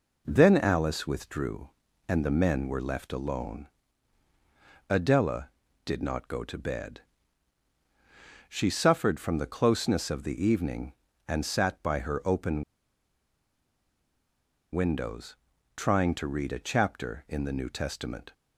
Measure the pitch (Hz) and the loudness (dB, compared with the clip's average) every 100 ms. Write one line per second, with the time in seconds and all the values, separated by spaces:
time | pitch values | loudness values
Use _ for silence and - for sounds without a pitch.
0 | _ _ - 73 180 190 101 87 78 76 | _ _ 0 8 8 8 4 2 2 -2
1 | - 67 - 76 64 52 69 _ _ _ | -4 -6 -6 -4 -4 -6 -14 _ _ _
2 | - 87 73 73 90 67 67 65 65 67 | -2 0 2 4 4 2 -2 -4 -4 -6
3 | - 65 69 65 57 60 71 _ _ _ | -6 -6 -4 -6 -6 -10 -16 _ _ _
4 | _ _ _ _ _ _ - - _ 95 | _ _ _ _ _ _ -20 -20 _ 0
5 | 87 135 87 60 - _ _ _ - 69 | 4 4 4 -2 -10 _ _ _ -6 -4
6 | - 64 - 60 58 71 65 60 50 - | -2 -4 -6 -8 -6 -8 -6 -6 -8 -16
7 | _ _ _ _ _ _ _ _ _ _ | _ _ _ _ _ _ _ _ _ _
8 | _ - - - _ - 104 - 165 165 | _ -20 -20 -20 _ 0 0 4 4 4
9 | 113 80 - 80 71 - 120 113 - 87 | 2 0 -2 -2 -4 2 2 2 0 0
10 | - 73 67 65 101 107 80 58 64 _ | -2 -6 -6 -2 0 0 -2 -6 -10 _
11 | _ _ - 80 76 - 95 - 82 73 | _ _ -4 -4 -2 0 -2 -2 -4 -4
12 | 67 73 95 92 95 76 76 _ _ _ | -2 -4 0 -2 -2 -4 -6 _ _ _
13 | _ _ _ _ _ _ _ _ _ _ | _ _ _ _ _ _ _ _ _ _
14 | _ _ _ _ _ _ _ 85 90 69 | _ _ _ _ _ _ _ 0 0 0
15 | 60 57 - - _ _ _ - - 98 | -4 -8 -16 -20 _ _ _ -4 2 4
16 | 90 82 73 73 67 62 - 120 104 - | 2 0 -4 -4 -4 -6 -2 0 0 -2
17 | 64 62 - 76 69 67 64 - 71 - | -10 -10 -8 -6 -4 -4 -6 -6 -6 -6
18 | 64 55 - _ _ | -8 -10 -14 _ _